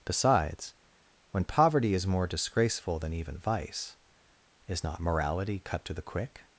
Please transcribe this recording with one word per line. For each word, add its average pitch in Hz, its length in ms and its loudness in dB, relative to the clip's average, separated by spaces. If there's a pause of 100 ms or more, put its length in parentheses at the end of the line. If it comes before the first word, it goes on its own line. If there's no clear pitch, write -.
Besides, 87 680 2 (580)
when 95 120 0
poverty 147 500 4
is 92 140 0
more 92 200 2
disgraceful 90 720 0
than 80 140 -4
even 82 240 -6
vice, - 640 -6 (680)
is 92 160 -4
not 82 180 -4
morality 85 600 0
cut - 260 -6
to 92 80 -6
the 80 80 -6
quick? - 400 -6 (160)